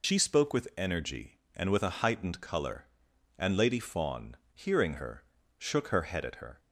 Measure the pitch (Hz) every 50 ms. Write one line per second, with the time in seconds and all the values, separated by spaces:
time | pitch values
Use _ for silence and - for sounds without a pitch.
0 | - - 190 196 - - - 147 147 143 - 123 - - _ - 95 92 90 82
1 | 71 67 69 58 - - _ _ _ _ _ - 92 95 101 101 101 92 - -
2 | - 113 117 - 95 90 82 - - - - 82 71 64 - - - _ _ _
3 | _ _ _ _ _ _ _ - 90 98 95 92 113 120 123 120 - - - 87
4 | 80 71 64 60 55 55 60 - _ _ _ - - 196 196 165 104 80 71 69
5 | 65 60 55 - _ _ _ _ _ _ _ _ - - - 147 - - - 92
6 | 82 - 92 80 65 62 - - - 60 62 _ _ _